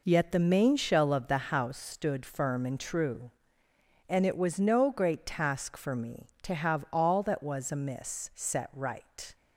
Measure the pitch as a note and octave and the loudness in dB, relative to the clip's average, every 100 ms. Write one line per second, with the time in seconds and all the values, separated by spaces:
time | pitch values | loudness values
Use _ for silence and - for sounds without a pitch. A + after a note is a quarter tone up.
0 | - E3+ E3+ F3+ E3+ F#3 A#3 C#4+ - E3 | 6 4 4 2 4 6 6 4 4 4
1 | D3 C#3+ B2 C#3 - D3 A#2+ C3+ - - | 4 2 0 -2 0 -2 -2 -6 -14 -4
2 | D#3 C#3 - - C#3 B2 B2+ C3+ - E3+ | -2 -2 -6 -2 0 0 -2 -4 -2 0
3 | D3+ A2+ A#2+ _ _ _ _ _ _ _ | 0 -2 -12 _ _ _ _ _ _ _
4 | - F#3 F#3+ - F3+ E3 G3+ A#3 C#4 A#3+ | -2 2 2 2 -2 2 2 4 4 2
5 | F3+ D#3 - - D3 C3+ - - - B2 | 0 0 -6 -2 -2 -2 -8 -10 -6 -4
6 | A#2 - - _ - E3 E3 D#3 - E3 | -6 -10 -18 _ -6 -2 0 -2 -2 2
7 | E3 F#3+ G#3 - D3 C#3 C3 C#3+ C#3 B2 | 2 2 0 -4 -4 -6 -4 -4 -4 -6
8 | - - - - - C#3 B2 C3+ C3 A2 | -10 -10 -12 -8 -4 -4 -4 -6 -6 -6
9 | _ - - - _ | _ -16 -16 -18 _